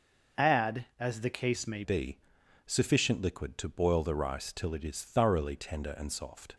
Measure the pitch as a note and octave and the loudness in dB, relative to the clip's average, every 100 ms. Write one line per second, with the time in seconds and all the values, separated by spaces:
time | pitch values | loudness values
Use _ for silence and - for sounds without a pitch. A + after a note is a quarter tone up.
0 | _ _ _ - D3+ C3 A2 A#2 A#2+ _ | _ _ _ 2 6 6 4 -4 -10 _
1 | B2 A2 A#2+ - B2+ A#2+ - G#2 G2+ F2+ | -4 -2 -4 -2 0 0 -4 -6 0 0
2 | C2 - _ _ _ _ - - - C#3 | -2 -10 _ _ _ _ -2 0 4 4
3 | - A2 F#2 - D2 - E2 - F2 E2+ | 4 0 -2 -4 -10 -8 -10 2 4 4
4 | D#2 D2+ C#2 C2+ - - F2 D#2 D2+ - | 2 0 -2 -4 -8 -6 -4 -4 -6 -8
5 | - - A2+ F2 C#2+ C#2+ - D2+ D2 C#2 | -2 2 4 2 0 -8 -8 -6 -6 -6
6 | D2 - C2+ A1+ - | -8 -8 -10 -14 -20